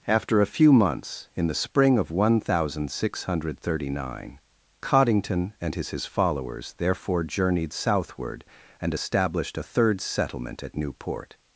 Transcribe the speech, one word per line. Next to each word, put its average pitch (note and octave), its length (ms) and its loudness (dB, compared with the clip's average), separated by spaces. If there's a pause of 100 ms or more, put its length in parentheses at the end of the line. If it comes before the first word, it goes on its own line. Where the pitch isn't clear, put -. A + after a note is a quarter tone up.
After A2 340 4
a G2+ 60 4
few D3+ 260 6
months, F2+ 640 2
in E2+ 100 0
the D#2 160 -2
spring C3+ 380 4
of E2 100 -2
one G#2 300 2
thousand D2+ 500 -2
six - 360 -6
hundred D#2+ 340 -4
thirty C#2+ 440 -4
nine, A#1+ 360 -10 (420)
Coddington G#2+ 800 2
and E2+ 140 -4
his D#2 140 -6
his - 180 -6
followers C2 720 -4
therefore F2 440 0
journeyed F2 480 0
southward C2 720 -4 (380)
and E2 140 -2
established F2+ 640 -2
a D#2+ 60 -6
third A2 380 2
settlement B1+ 640 -4
at C2+ 140 -8
Newport. C#2+ 600 -6 (180)